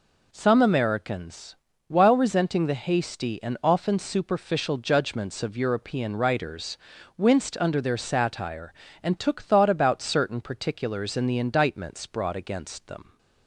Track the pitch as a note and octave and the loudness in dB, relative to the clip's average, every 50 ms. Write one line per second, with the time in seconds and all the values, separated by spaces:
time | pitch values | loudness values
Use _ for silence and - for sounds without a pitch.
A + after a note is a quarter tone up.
0 | _ _ _ _ _ _ _ - - G#3 A3+ B3 B3+ A3 F3+ C#3 A#2+ A2 G#2+ G#2+ | _ _ _ _ _ _ _ 0 4 4 6 6 6 6 4 4 4 2 0 -2
1 | _ - G#2+ F#2 E2+ E2 - - - - - _ _ _ _ _ _ _ D3 F3 | _ -6 -8 -8 -8 -12 -14 -18 -20 -20 -20 _ _ _ _ _ _ _ 2 6
2 | F#3+ G#3+ B3 B3+ C4 G#3+ - F#3 F#3 F3+ - F3+ E3 D3 C#3+ B2 - F3+ F3 F3+ | 6 6 6 4 2 2 2 0 0 2 0 0 0 0 -2 -4 -2 0 0 0
3 | E3 - - _ - A#2+ A2 F#2+ - A#2 B2 - - D3+ F3 F3+ - G#3 G3+ F#3+ | 0 -4 -8 _ -6 -6 -6 -6 -6 -8 -6 0 2 2 2 2 2 -2 -2 -2
4 | - - - G3 F3+ - F3+ E3 - - E3+ C#3+ - - D3+ B2+ A#2 - D3 C#3+ | -4 -2 -4 -4 -2 -2 -6 -6 -2 -4 -4 -2 -2 -4 -4 -4 0 2 2 2
5 | C#3 - - A#2+ G2+ F#2+ - - - G#2+ G2+ A#2+ B2+ B2+ B2 A#2 _ - - C3+ | 2 0 -6 -6 -6 -6 -6 -6 -8 -6 -4 -2 -2 0 -2 -2 _ -8 -6 -6
6 | A#2+ G#2+ G#2 G#2 B2 B2+ B2+ A#2 - D#2 D#2+ E2 - - - _ - - - - | -4 -4 -2 0 0 0 0 0 -4 -8 -10 -12 -12 -12 -14 _ -18 -20 -20 -20
7 | - - _ - F#3+ A3+ C4+ C#4 - - - - E3+ E3+ D3+ D3 B2 C3 B2 A#2 | -20 -20 _ 2 4 4 4 4 2 -2 -4 -2 -2 0 0 0 0 0 -2 -2
8 | - - - B2+ A#2+ A#2 - - G2 E2+ E2 D#2+ E2+ - _ - - - - - | -2 -2 0 0 0 0 -2 -6 -8 -8 -8 -10 -14 -16 _ -20 -20 -20 -20 -6
9 | - E3+ F3+ _ - C#4+ D4 - - - G#3+ G3+ G3+ G3+ F#3+ D3 C#3+ C3 B2 - | -4 -4 -4 _ 0 -2 -2 -2 0 2 4 4 6 4 2 2 2 2 2 0
10 | - - - D#3 B2+ - A2+ A#2+ - - C3 _ - E3 - - - A2+ G#2+ G2+ | -4 -2 0 0 0 0 -4 -8 -8 -8 -10 _ -6 -6 -6 -4 -6 -4 -4 -4
11 | G2+ G2+ - B2+ B2 B2 B2 A#2+ A#2+ B2 - D#3 D3+ D3 - G#2 F2+ D#2 - - | -6 -4 -2 -2 -2 0 0 -2 -2 0 2 2 2 2 0 -4 -10 -10 -10 -14
12 | - - - A2+ G2 F2 F2+ F#2+ F2+ - G2 F2+ D2+ - - - _ - - - | -16 -10 -6 -4 -4 -4 -4 -6 -8 -8 -8 -8 -8 -12 -16 -16 _ -16 -16 -16
13 | - _ _ _ _ _ _ _ _ | -16 _ _ _ _ _ _ _ _